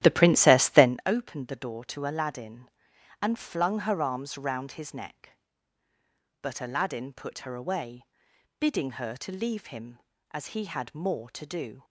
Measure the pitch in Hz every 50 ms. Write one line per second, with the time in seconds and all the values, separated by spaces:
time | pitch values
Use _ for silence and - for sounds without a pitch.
0 | - 160 - - 175 175 160 - - 156 131 131 - - - 156 135 123 123 -
1 | _ 180 214 247 233 - - 151 131 - 139 120 - 123 110 113 - - - 143
2 | 139 143 156 160 156 151 147 131 113 110 110 120 127 - _ _ _ _ _ _
3 | - - - _ - 220 233 - - - - 170 175 185 208 220 180 214 208 170
4 | 151 135 127 127 139 139 - 143 135 139 131 127 135 135 - - 151 - - 127
5 | 101 - - _ - - _ _ _ _ _ _ _ _ _ _ _ _ _ _
6 | _ _ _ _ _ _ _ _ - 139 123 - 131 120 127 147 185 190 139 120
7 | 123 139 139 - - 135 - - - 131 123 123 127 165 190 175 127 120 123 123
8 | - _ _ _ _ _ _ _ _ _ _ _ 302 302 - 185 139 131 117 -
9 | 127 113 120 - - - 185 190 226 240 226 208 - - 139 113 113 120 120 -
10 | _ _ _ _ _ _ - 151 - - - 220 208 170 - 147 123 - - 147
11 | 175 190 170 117 117 123 - - 156 147 180 175 139 113 110 131 - _